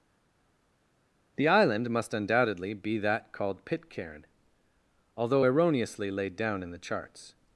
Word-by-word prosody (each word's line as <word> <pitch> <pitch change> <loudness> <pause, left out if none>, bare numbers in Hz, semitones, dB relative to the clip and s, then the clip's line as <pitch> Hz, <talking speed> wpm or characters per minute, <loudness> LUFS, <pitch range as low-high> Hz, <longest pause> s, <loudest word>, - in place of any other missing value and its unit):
'The - - +3
island 120 +3 +5
must 115 0 -2
undoubtedly 105 -2 +1
be 105 +2 -4
that 105 +1 -1
called 100 -2 -6
Pitcairn, 80 - -8 0.9
although 130 +3 +3
erroneously 125 - +2
laid 95 -2 -4
down 110 -3 -2
in 85 -1 -11
the 85 - -13
charts. - - -9
105 Hz, 120 wpm, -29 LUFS, 95-120 Hz, 0.9 s, island